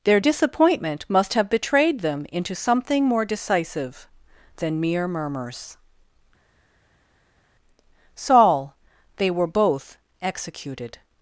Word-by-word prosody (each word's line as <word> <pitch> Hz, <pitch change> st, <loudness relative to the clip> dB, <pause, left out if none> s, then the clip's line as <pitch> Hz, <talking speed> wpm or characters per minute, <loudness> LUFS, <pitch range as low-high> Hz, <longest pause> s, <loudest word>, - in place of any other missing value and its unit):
Their 205 Hz, 0 st, +5 dB
disappointment 300 Hz, -, +2 dB
must 190 Hz, 0 st, +2 dB
have 215 Hz, -4 st, +1 dB
betrayed 280 Hz, +4 st, +2 dB
them 145 Hz, -2 st, -3 dB
into 175 Hz, +2 st, -5 dB
something 250 Hz, +7 st, +1 dB
more 230 Hz, -4 st, +1 dB
decisive 170 Hz, -10 st, -4 dB, 0.5 s
than 160 Hz, -1 st, -3 dB
mere 175 Hz, +2 st, -1 dB
murmurs; 140 Hz, -8 st, -8 dB, 2.4 s
saul 145 Hz, -, +5 dB, 0.4 s
they 190 Hz, -2 st, +1 dB
were 175 Hz, -1 st, -1 dB
both 165 Hz, -7 st, 0 dB, 0.2 s
executed. 140 Hz, -9 st, -8 dB
180 Hz, 95 wpm, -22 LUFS, 155-230 Hz, 2.4 s, Their